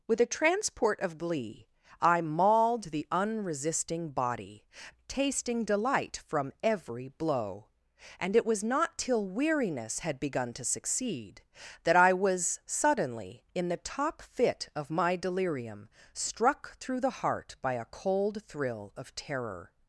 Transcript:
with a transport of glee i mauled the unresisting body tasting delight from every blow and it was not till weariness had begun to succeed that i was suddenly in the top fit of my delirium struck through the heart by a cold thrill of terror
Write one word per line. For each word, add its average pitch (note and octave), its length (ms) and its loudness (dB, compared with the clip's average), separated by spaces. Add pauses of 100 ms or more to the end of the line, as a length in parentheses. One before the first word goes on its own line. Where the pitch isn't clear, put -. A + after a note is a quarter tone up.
with A3 120 2
a A#3+ 60 8
transport D#4 720 0
of E3 180 -4
glee D3+ 500 -6 (340)
i E3+ 200 6
mauled G#3 640 4
the D3+ 260 -6
unresisting E3+ 960 -2
body A#2+ 560 -4 (420)
tasting B3 560 -2
delight G#3 640 -2
from C#3 260 -2 (120)
every C3+ 440 -2
blow A#2+ 640 -2 (500)
and F#3+ 160 -2
it A3+ 80 8
was G#3 200 0
not C4+ 340 0
till A3 320 0
weariness G3+ 720 0
had D3 200 -4
begun C3+ 340 -2
to B2+ 120 -10
succeed - 760 -4 (400)
that E3 120 4
i F3+ 180 10
was F#3 520 0
suddenly B2 880 0
in F3 140 0
the E3+ 100 0
top - 460 -6
fit - 520 0
of D3 140 -6
my F3 260 2
delirium D#3 720 -4 (260)
struck - 640 0
through B3+ 240 -4
the A#3+ 200 0
heart A#2+ 400 -2
by C3 140 0
a A#2 100 -4
cold G3+ 580 -2
thrill A#2 540 -6
of - 180 -12
terror A2 600 -6 (140)